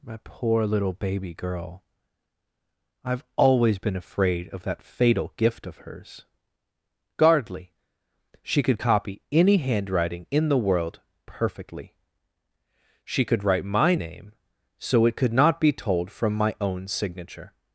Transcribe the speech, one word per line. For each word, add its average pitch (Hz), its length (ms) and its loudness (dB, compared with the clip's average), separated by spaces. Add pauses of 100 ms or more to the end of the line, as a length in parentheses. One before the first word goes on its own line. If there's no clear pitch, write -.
"My 117 200 -12
poor 113 420 0
little 101 280 0
baby 95 400 -4
girl! 90 500 -8 (1200)
I've 127 200 -4 (120)
always 120 440 4
been 98 160 -2
afraid 90 540 -2
of 92 140 -10
that 92 180 -4
fatal 104 560 0
gift 113 300 0
of - 100 -12
hers. - 480 -18 (920)
Gardley, 135 560 2 (680)
she - 200 0
could 117 160 2
copy 107 440 0 (100)
any 185 260 6
handwriting 95 760 -2
in 156 160 2
the 143 100 2
world 90 420 0 (260)
perfectly. - 680 -8 (1080)
She - 220 -2
could 104 180 -2
write 92 220 0
my 123 300 0
name 87 420 -8 (440)
so 117 280 2
it 117 100 0
could 120 160 0
not 143 280 2
be 151 120 4
told 92 380 -2
from 110 240 -2
my 107 260 0
own 95 280 -4
signature. 87 680 -8 (220)